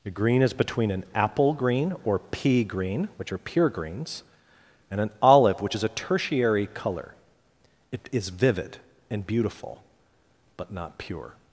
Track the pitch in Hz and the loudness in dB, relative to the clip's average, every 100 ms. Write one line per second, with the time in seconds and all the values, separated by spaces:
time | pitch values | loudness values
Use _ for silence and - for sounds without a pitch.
0 | 101 92 110 127 131 - 117 - 110 95 | -10 -2 2 4 2 0 -2 0 -2 -2
1 | - 110 104 - 143 151 123 123 170 180 | -4 -2 0 2 0 2 0 0 -2 -4
2 | 113 98 - - 139 123 107 95 92 110 | -2 -2 -4 -4 0 2 0 -4 -4 -4
3 | 208 - - 95 - - 160 98 80 95 | -6 -8 -10 -10 -4 0 0 -2 -10 -10
4 | 165 - - _ _ _ _ _ _ 98 | -12 -14 -18 _ _ _ _ _ _ 2
5 | 107 - 127 139 110 92 101 107 110 - | 2 4 8 10 8 2 -4 -2 -4 -4
6 | - 185 - 139 120 107 101 - 110 87 | -2 -2 0 0 2 2 -2 -4 -6 -6
7 | - - _ _ _ _ _ _ _ 123 | -10 -20 _ _ _ _ _ _ _ -14
8 | - 120 95 90 127 90 73 - _ _ | -6 -6 -6 0 2 2 -6 -14 _ _
9 | _ 107 98 113 104 - - - _ _ | _ -8 -2 -2 -2 -4 -16 -16 _ _
10 | _ _ _ _ _ - 87 95 85 - | _ _ _ _ _ -16 -12 -10 -12 -14
11 | - 85 58 - _ | -12 -12 -12 -20 _